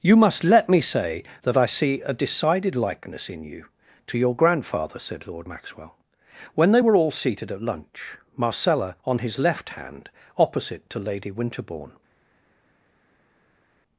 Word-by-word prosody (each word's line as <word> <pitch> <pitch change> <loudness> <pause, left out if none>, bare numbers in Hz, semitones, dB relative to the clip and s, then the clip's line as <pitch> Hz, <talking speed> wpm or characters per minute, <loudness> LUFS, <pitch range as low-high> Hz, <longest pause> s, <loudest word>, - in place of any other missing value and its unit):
"You 200 +5 +8
must 220 -7 +6
let 220 +6 +6
me 180 -2 +5
say 80 - -2 0.2
that - - -1
I - - +6
see 135 -2 0
a 140 - -3
decided 170 +8 0
likeness 120 - -5
in 80 - -11
you 75 - -15 0.4
to - - -5
your 125 0 +2
grandfather," 145 - +1
said - - -10
Lord 85 +2 -12
Maxwell, 90 -2 -15 0.6
when 165 +6 +5
they 245 +2 +7
were 225 -4 +5
all 160 -2 +4
seated 120 -8 -4
at 100 - -8
lunch, 80 -11 -8 0.2
Marcella 95 -1 0
on 125 -2 0
his 115 -4 -5
left - - 0
hand, - - -15 0.3
opposite - - -1
to - - -7
Lady 100 0 -6
Winterbourne. 120 +4 -8
125 Hz, 150 wpm, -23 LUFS, -, 0.6 s, You